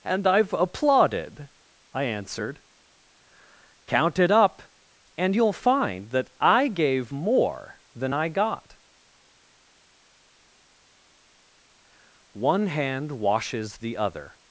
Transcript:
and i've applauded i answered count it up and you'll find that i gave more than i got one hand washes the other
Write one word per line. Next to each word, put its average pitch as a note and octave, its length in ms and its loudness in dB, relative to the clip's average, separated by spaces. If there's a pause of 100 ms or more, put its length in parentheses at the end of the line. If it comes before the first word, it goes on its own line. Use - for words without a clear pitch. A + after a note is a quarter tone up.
and F#3+ 220 -2
i've F#3+ 280 4
applauded D3 960 2 (440)
i C3+ 100 -2
answered A2+ 560 -6 (1300)
count D3 320 0
it F3+ 120 4
up G#3+ 320 2 (540)
and F#3 180 0
you'll A3 180 2
find A#2 580 -2
that B2+ 180 -2 (100)
i G#3+ 280 4
gave C#3 460 -2
more C#3 720 -2 (140)
than C3 200 -4
i D#3 160 -2
got G3 480 -4 (3500)
one D#3+ 340 0
hand C#3+ 460 -4
washes A2 680 -2
the A2+ 180 -8
other D#2+ 400 -6 (140)